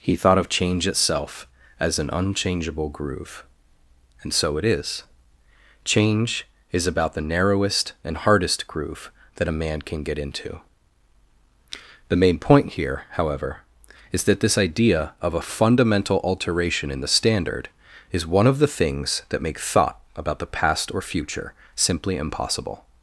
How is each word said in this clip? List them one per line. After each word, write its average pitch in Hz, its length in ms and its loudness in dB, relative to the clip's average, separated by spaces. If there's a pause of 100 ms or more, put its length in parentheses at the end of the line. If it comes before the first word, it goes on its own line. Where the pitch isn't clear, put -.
He 92 140 0
thought 92 240 6
of 87 100 -2
change 90 380 0
itself - 600 -2 (320)
as 82 200 0
an 76 120 -2
unchangeable 85 800 -2
groove; - 560 -10 (800)
and 76 100 -6
so 76 240 0
it 82 80 -4
is. 92 380 -2 (800)
Change 107 640 2 (240)
is 82 160 0
about 80 260 -2
the 82 80 -6
narrowest 95 720 0 (100)
and 80 140 -6
hardest 95 480 2
groove - 460 -8 (240)
that 85 120 -2
a 80 120 -2
man 78 240 -4
can 80 180 -8
get 76 160 -6
into. - 400 -10 (1500)
The - 60 2
main 90 240 4
point - 340 6
here, 67 380 -6
however, 71 460 -2 (540)
is - 120 -2
that 101 160 4
this - 180 2
idea 90 540 2 (100)
of 85 140 -2
a 80 60 0
fundamental 110 840 4
alteration 87 680 -2
in 69 120 -6
the - 60 -6
standard - 640 0 (420)
is 82 140 -2
one 95 220 6
of 139 100 4
the 147 100 4
things 71 600 -2
that - 140 -4
make 78 180 -4
thought - 400 2 (160)
about 78 240 -4
the - 80 -6
past - 460 -2
or 92 80 -4
future - 540 -8 (200)
simply 92 420 -2
impossible. - 680 -6 (180)